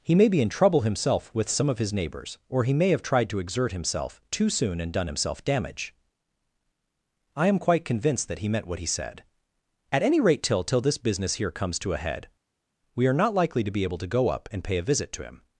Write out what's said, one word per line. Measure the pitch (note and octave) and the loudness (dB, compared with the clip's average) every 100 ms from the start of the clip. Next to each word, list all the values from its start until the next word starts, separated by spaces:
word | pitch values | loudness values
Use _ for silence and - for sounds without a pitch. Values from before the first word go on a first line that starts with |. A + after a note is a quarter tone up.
He | - | 4
may | F3 A3+ | 6 6
be | F#3 | 4
in | A2 | 2
trouble | - G3 E3 | 4 4 4
himself | A2 G2 C#3+ G2+ - | 2 0 0 0 0
with | A2+ G#2+ | -4 -2
some | - D3 | 0 0
of | A#2 | 0
his | G#2 | -2
neighbors, | G#2 D#2+ C#2 A#1+ - _ | 0 -4 -6 -14 -16 _
or | B2+ | -2
he | A#2+ | 2
may | C#3 F#3+ | 2 2
have | D#3 | 2
tried | - C3 G#2+ | 2 0 2
to | G2+ | -2
exert | F2+ B2 B2 | -4 -2 -2
himself | F#2 D#2+ D#2+ C2 - _ | -2 -4 -4 -6 -10 _
too | - G#3+ | -2 0
soon | - A2+ E2+ | 0 -2 -2
and | E2+ | -2
done | F#2+ F2 | -2 -4
himself | D2 - D2 | -4 -4 -4
damage. | - C#3 D2 - - _ _ _ _ _ _ _ _ _ _ _ _ _ _ | -2 -2 -4 -10 -12 _ _ _ _ _ _ _ _ _ _ _ _ _ _
I | C#3 F3+ | 0 2
am | G3+ | 4
quite | - E3+ | 4 2
convinced | E3+ A#2 C#3 A#2+ - | 2 0 0 0 -4
that | E2 | -4
he | G#2 | -2
meant | A2 - | -2 -2
what | F2 | -6
he | E2+ | -4
said. | - A#1+ - _ _ _ _ _ _ _ | -4 -6 -12 _ _ _ _ _ _ _
At | C#3 | 0
any | G#3 E4 | 2 4
rate, | G#3+ D3 | 4 2
till | - G2+ | 2 0
till | F2+ B2+ | 2 0
this | C#3 - | 0 0
business | A#2 F#2 F#2 | -2 -2 -4
here | - G2 | -2 -4
comes | - F#2 E2+ | -2 -4 -4
to | G2+ | -4
a | E2 | -4
head, | E2 B1+ - _ _ _ _ _ _ | -4 -6 -10 _ _ _ _ _ _
we | - B2+ | 0 2
are | |
not | C#3 A3 | 4 2
likely | G3+ E3+ B2+ | 2 0 0
to | G2+ | -2
be | G2+ | -2
able | F#2+ E2+ | -2 -4
to | F2+ | -4
go | A#2+ A#2+ | 0 0
up | B1+ - | -2 -6
and | G2+ | -8
pay | - F2+ | -2 -2
a | F#2 | 0
visit | D3 D#2 | -2 -2
to | - | -10
him." | B1 B1 _ | -14 -16 _